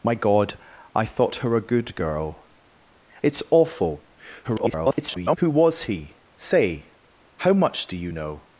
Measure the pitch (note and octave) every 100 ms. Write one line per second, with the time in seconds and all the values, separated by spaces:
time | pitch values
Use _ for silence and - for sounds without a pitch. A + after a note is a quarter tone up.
0 | A2+ A#2 G#2+ G#2 G2+ - - - - -
1 | - - B2 - B2 A#2 - A#2+ A#2 -
2 | D#2+ D2+ D#2 - - _ _ _ _ _
3 | _ - D3 C#3+ - E3 D#3+ - F2 D2
4 | _ _ - - - A2 - D#2 E2 -
5 | - F2+ F2 F3 E3+ D3 E3 D#3+ - F2+
6 | D2 _ _ - - F#3 G2+ D#2 - _
7 | _ _ _ - F3+ G3 E3 - - F2+
8 | F2 E2 D2+ D2+ _